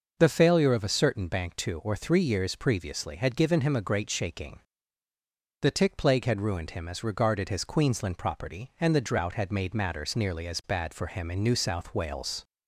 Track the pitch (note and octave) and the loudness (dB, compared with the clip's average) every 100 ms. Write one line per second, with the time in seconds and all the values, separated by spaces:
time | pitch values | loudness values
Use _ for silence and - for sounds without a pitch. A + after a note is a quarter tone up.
0 | _ _ D#3+ - E3+ F3 C#3+ A#2 G2+ - | _ _ 4 8 6 8 6 4 2 2
1 | D3 - F2 F#2+ F2 - - D#2+ G#2 G#2 | 2 2 -4 -2 -4 -6 -6 -4 -4 -4
2 | - F3 D#3+ G2+ F#2 - C#3 F#2+ C#2+ - | 2 2 4 0 0 -2 0 0 -2 -8
3 | - D2+ C3 A#2 D#3+ E3 C#3 C3+ F#2 G2+ | -8 -2 -2 2 2 4 2 0 0 -2
4 | F2 - F2 - D2 D2+ _ _ _ _ | -2 -4 -4 -6 -12 -14 _ _ _ _
5 | _ _ _ _ _ _ D3 - G3 - | _ _ _ _ _ _ 0 2 0 4
6 | D3+ C3 B2+ G2+ G#2+ F#2 D#2+ F#2+ E2 F2+ | 2 4 2 0 0 -2 -6 -8 -8 -6
7 | A2+ G2 A2 G2+ F#2+ F#2+ - - D3 A#2 | -6 0 2 2 -2 -4 -2 2 2 2
8 | G2 F2 G2+ D#2 D2+ E2+ B2+ _ E3 D3+ | -4 -4 -4 -4 -10 -12 -14 _ 2 2
9 | A2 A2+ F2+ - G2 G2+ F#2 A2 F#2 D#2 | 2 -2 -2 -4 -2 -2 -2 -2 -4 -4
10 | D2 A#2 G2+ E2 E2+ E2 - F#2 D#2+ - | -4 -2 -2 -2 -6 -8 -4 -4 -4 -6
11 | E2+ - E2+ F2+ A2 A#2+ - F2 - G#2 | -8 -6 -6 -2 0 0 0 -4 -4 -4
12 | D#2+ C#2 - - - _ | -4 -6 -8 -10 -12 _